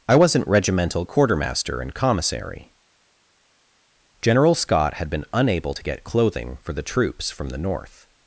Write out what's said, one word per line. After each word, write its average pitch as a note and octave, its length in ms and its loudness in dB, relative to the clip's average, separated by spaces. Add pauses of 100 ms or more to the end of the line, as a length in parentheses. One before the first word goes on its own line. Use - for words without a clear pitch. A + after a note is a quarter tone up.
I A#2 80 6
wasn't D#3 340 6
regimental F2+ 580 2
quartermaster D2+ 720 0
and B1+ 140 -8
commissary. - 760 -4 (1500)
General C#3 340 4
Scott D#2 400 0
had D#2+ 140 -6
been D#2 240 -4
unable F2+ 400 -2
to - 120 -10
get - 220 -8
clothing C2+ 560 -2
for - 120 -10
the D2 100 -6
troops - 480 -4
from C#2+ 180 -8
the B1+ 100 -8
North. - 480 -8 (200)